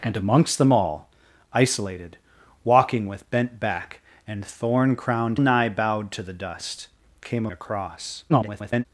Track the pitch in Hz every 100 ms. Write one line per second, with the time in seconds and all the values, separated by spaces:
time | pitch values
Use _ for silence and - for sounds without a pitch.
0 | 117 104 98 127 160 - 135 120 87 76
1 | - _ _ _ _ 120 127 - 101 90
2 | 85 - _ _ _ _ 117 123 131 120
3 | 101 98 _ 120 123 117 110 87 - -
4 | _ - - 104 101 - 117 123 131 120
5 | - 117 117 113 135 123 117 98 110 107
6 | 104 - 95 90 95 82 - - - _
7 | _ _ - 120 110 107 - 104 90 -
8 | - - - 143 104 107 101 120 120